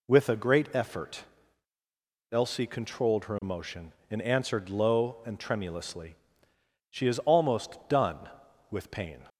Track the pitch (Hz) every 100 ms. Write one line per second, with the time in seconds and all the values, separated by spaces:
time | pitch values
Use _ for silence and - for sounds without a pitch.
0 | - 135 135 110 117 143 147 131 113 90
1 | 76 - - _ _ _ _ _ _ _
2 | _ _ _ 117 123 - 120 - 113 -
3 | 117 107 - 104 95 87 80 87 82 _
4 | _ 107 107 131 127 113 92 101 110 117
5 | 120 - - 101 - 110 90 85 - 87
6 | 82 80 _ _ _ _ _ _ _ -
7 | 127 120 - 165 151 113 - - - 143
8 | 101 73 98 - - _ _ 104 - -
9 | 87 69 -